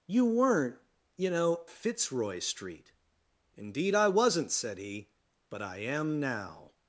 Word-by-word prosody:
"You 245 +7 +4
weren't, 230 - +3 0.4
you 190 +1 0
know, 170 -1 +1
Fitzroy 130 - -2
Street." - - -6 0.6
"Indeed 105 - -2
I 210 0 +6
wasn't," 205 - +4
said 100 - -1
he, 100 +1 -10 0.4
"but 105 - -9
I 95 -2 -8
am 150 +7 -2
now. 110 - -5
155 Hz, 130 wpm, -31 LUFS, -, 0.6 s, I